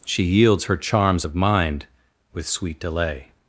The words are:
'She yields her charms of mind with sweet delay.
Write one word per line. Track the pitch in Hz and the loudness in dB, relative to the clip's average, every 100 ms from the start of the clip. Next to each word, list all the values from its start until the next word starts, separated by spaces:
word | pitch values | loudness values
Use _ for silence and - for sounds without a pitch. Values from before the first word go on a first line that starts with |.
'She | - - | -6 -2
yields | 90 98 113 95 | 2 4 6 4
her | - 92 | 0 -4
charms | - 110 98 90 | 0 2 4 2
of | 80 82 | -2 -2
mind | 98 101 82 71 - _ _ _ _ | 2 2 0 -4 -10 _ _ _ _
with | 90 85 | -12 -8
sweet | - 90 78 | -6 -8 -8
delay. | 85 82 82 69 - _ | -6 -4 -4 -6 -16 _